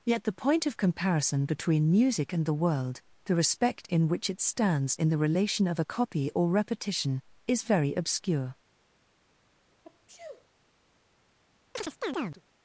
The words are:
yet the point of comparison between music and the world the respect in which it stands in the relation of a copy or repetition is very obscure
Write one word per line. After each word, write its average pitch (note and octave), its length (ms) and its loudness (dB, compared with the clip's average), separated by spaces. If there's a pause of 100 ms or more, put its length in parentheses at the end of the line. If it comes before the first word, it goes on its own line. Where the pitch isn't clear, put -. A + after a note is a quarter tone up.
yet A#3 200 -2
the G#3+ 80 -2
point D#4 340 0
of C#4 120 -4
comparison E3+ 680 0
between D#3 460 2
music G#3+ 420 2
and E3 140 0
the D3+ 80 0
world C#3+ 480 -2 (220)
the F#3 100 2
respect G3+ 560 0
in E3 160 4
which F3 240 -2
it F#3 100 -6
stands D3+ 580 0
in D#3+ 100 4
the D#3 80 2
relation F3+ 480 2
of F3 140 -2
a D#3+ 40 0
copy D#3 500 -2
or F3 180 0
repetition F#3 720 -2 (260)
is B3 140 0
very D3+ 320 2
obscure C#3 640 -2 (4000)